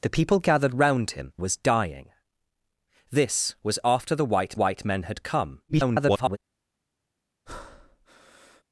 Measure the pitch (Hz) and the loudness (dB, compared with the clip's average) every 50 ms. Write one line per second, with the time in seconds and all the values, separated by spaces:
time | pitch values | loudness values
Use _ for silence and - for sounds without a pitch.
0 | - 117 - 156 160 - 202 190 - 180 156 147 139 135 123 127 147 147 139 123 | -2 0 0 0 2 2 2 2 4 2 2 4 2 0 2 2 2 2 2 0
1 | 110 - - 76 65 65 _ - 90 92 - _ - 131 120 113 104 82 69 67 | -2 -4 -8 -10 -12 -14 _ -8 -6 -6 -6 _ 0 2 2 2 0 -4 -8 -14
2 | 65 - _ _ _ _ _ _ _ _ _ _ _ _ _ _ _ _ _ _ | -18 -20 _ _ _ _ _ _ _ _ _ _ _ _ _ _ _ _ _ _
3 | _ _ 123 143 139 - - - - - - _ - 107 104 - - 120 123 123 | _ _ 0 0 0 2 0 -4 -4 -4 -8 _ -4 -4 -4 0 2 2 2 2
4 | - - 165 147 151 120 107 92 95 - - 107 101 95 95 - - 104 95 98 | 0 -4 -2 -2 0 2 2 0 0 -2 -2 0 0 0 0 -2 -2 -2 -2 -2
5 | 87 104 107 - _ - - 151 98 73 67 - _ _ 156 151 139 127 117 147 | -4 -6 -10 -10 _ -4 -2 -2 -2 -4 -8 -18 _ _ 0 2 2 2 2 2
6 | 139 143 202 - - - - - _ _ _ _ _ _ _ _ _ _ _ _ | 4 2 2 2 2 -2 -2 -4 _ _ _ _ _ _ _ _ _ _ _ _
7 | _ _ _ _ _ _ _ _ _ - - - - - - - - _ _ _ | _ _ _ _ _ _ _ _ _ -18 -16 -16 -16 -20 -20 -20 -20 _ _ _
8 | _ _ _ _ _ _ _ - - - _ _ _ _ | _ _ _ _ _ _ _ -20 -20 -20 _ _ _ _